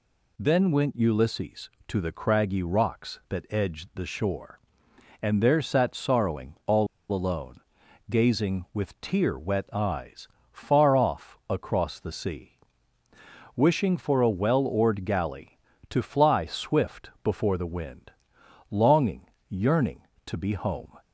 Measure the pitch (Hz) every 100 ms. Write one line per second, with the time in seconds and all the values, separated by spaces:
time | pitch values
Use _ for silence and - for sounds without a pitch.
0 | _ _ _ - 107 175 190 143 143 117
1 | 117 107 113 - 92 - - _ - 110
2 | 82 - - 107 104 95 87 98 113 -
3 | - - _ 92 - 107 98 78 80 -
4 | 87 - 107 73 - - _ _ _ _
5 | - - 107 104 117 156 139 131 123 -
6 | - 123 98 71 65 - - 107 104 _
7 | - 98 92 82 64 60 _ _ _ -
8 | - 117 120 107 101 92 90 107 98 -
9 | - 202 156 67 80 98 - 107 104 76
10 | 62 - - _ _ - - 147 147 135
11 | 104 76 - - - 95 - 98 80 -
12 | 87 - 95 71 - _ _ _ _ _
13 | _ - - - - - 151 - 190 175
14 | - 135 120 92 104 131 135 110 113 104
15 | 92 98 82 69 - _ _ _ - 131
16 | - 143 151 117 85 - - - 107 -
17 | - _ 107 - 107 92 87 87 76 62
18 | - _ _ _ - - _ 101 117 156
19 | 120 71 - _ _ 95 113 165 107 -
20 | _ _ - 87 95 98 101 - - -
21 | _